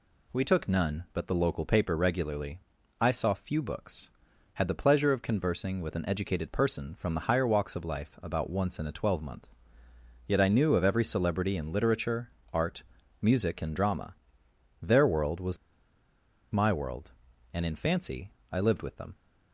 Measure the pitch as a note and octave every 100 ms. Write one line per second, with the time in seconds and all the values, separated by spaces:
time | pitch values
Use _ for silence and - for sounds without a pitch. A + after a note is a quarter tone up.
0 | _ _ _ B2+ C3+ F3+ - F#2+ D#2+ D2+
1 | - - - F2+ E2+ E2 D#2 A2 G2+ D#2+
2 | F2+ E2+ D2+ D2 C#2+ D2 _ _ _ _
3 | A#2+ B2+ A2+ G2 - D3+ B2 C2 - -
4 | - _ _ _ _ - F2 E2+ C#3 D3
5 | D3 C3 - G#2+ F2+ E2+ F#2+ F#2+ D#2+ D#2+
6 | E2+ G2+ G2+ F2+ E2 - C3+ - C#2+ F2
7 | F2 D#2+ - B2 B2+ G#2 G2+ F2+ E2 C#2+
8 | C#2+ - F2 D#2+ - F#2+ F#2 - D2+ -
9 | G#2+ E2+ D2 A1 - - - - - -
10 | - - - G2 G2 A2 D#3 G#2 F#2+ A2+
11 | A#2 G2+ F2+ E2+ F2+ F#2+ D2+ F#2 A2+ A2
12 | - A#2 A#2+ _ _ E2+ E2 - - -
13 | _ _ G#2 B2+ F#2 - D#2+ D#2 G#2 F#2+
14 | G1+ - _ _ _ _ _ _ E2+ B2
15 | C#3+ D#2 D2 F2 F#2 F2+ _ _ _ _
16 | _ _ _ _ _ G2+ G#2+ E2 C2+ B1
17 | - - - _ _ F2 E2+ D#2 D3+ F3+
18 | - B1+ G2 _ _ F2+ G#2+ G2+ C#2 -
19 | F2+ - _ _ _